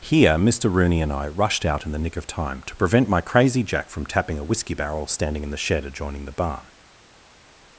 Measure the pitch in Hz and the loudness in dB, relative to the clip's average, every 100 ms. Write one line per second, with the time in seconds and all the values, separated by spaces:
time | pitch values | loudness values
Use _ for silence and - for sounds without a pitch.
0 | - 160 98 78 104 117 113 92 87 85 | 2 6 6 6 2 2 2 4 4 4
1 | 76 69 73 80 104 - 87 73 78 76 | 0 -2 -6 -2 0 0 0 -2 -4 -4
2 | 82 80 - - 73 67 - - 92 117 | -4 -6 -8 -6 -6 -8 -12 -2 2 4
3 | 110 90 - 123 131 123 101 76 - - | 4 2 4 4 4 2 -2 -4 -4 -8
4 | 71 98 - 76 73 113 - 78 73 78 | -2 -2 -2 -6 -2 -4 -2 -6 -4 -4
5 | 71 - 76 76 73 73 - 82 69 67 | -4 -2 -2 -2 -6 -6 -2 -2 -2 -8
6 | 73 71 69 69 85 69 - - - - | -8 -8 -10 -4 -4 -4 -14 -20 -20 -20
7 | _ - _ _ - _ - | _ -20 _ _ -20 _ -20